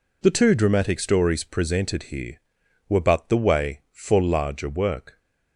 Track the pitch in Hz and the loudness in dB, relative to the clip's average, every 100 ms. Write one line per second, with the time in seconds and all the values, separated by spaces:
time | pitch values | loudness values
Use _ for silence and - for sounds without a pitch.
0 | _ _ 190 - 233 143 104 101 95 87 | _ _ 0 4 2 4 2 2 0 -4
1 | - 95 87 82 - - 82 90 98 82 | 0 2 2 0 -6 -6 -2 -2 -4 -8
2 | - 69 60 - _ _ _ _ _ 101 | -8 -12 -12 -16 _ _ _ _ _ 0
3 | 85 85 _ 117 107 76 73 69 _ - | 2 0 _ 0 2 0 -2 -10 _ -20
4 | - 101 90 80 71 71 73 78 98 71 | 0 2 2 0 -2 -6 -8 -4 -4 -4
5 | - _ _ _ _ | -12 _ _ _ _